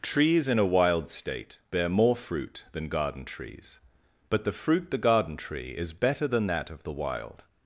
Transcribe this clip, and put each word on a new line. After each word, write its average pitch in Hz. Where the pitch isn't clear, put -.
Trees 151
in 123
a 104
wild 90
state -
bear 87
more 110
fruit -
than 78
garden 73
trees, -
but 208
the -
fruit 175
the 143
garden 107
tree 65
is 82
better 143
than 117
that 82
of 78
the 78
wild. 65